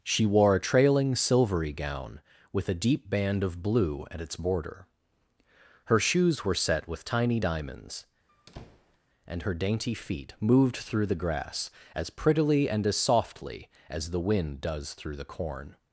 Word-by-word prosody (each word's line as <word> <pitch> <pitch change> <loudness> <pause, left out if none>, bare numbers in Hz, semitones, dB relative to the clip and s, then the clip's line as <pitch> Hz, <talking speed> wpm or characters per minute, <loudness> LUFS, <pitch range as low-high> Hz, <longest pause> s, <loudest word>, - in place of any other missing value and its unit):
She 110 - +2
wore 105 -1 +6
a - - +2
trailing 135 +3 +4
silvery 100 - +2
gown, 70 -2 -8 0.3
with 100 -1 -3
a 100 - 0
deep 110 - 0
band 100 0 0
of 90 -2 -4
blue 95 - 0
at - - -10
its 80 - -8
border. 90 -1 -4 1.0
Her 115 - +4
shoes 175 +5 +3
were 95 -3 0
set - - +1
with - - -9
tiny 120 0 +1
diamonds, 80 - -5 1.2
and 85 0 -8
her 95 - -3
dainty 110 +6 -2
feet 70 -8 -9
moved 125 +3 +5
through 110 -4 -2
the - - 0
grass 80 -5 -4 0.3
as - - -5
prettily 150 -2 +3
and 105 -1 -1
as 105 - +1
softly - - 0 0.2
as 80 +3 -6
the 90 -1 -2
wind 85 -8 -1
does 75 -4 -6
through 75 -2 -10
the 70 - -10
corn. - - -9
100 Hz, 160 wpm, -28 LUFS, 80-120 Hz, 1.2 s, wore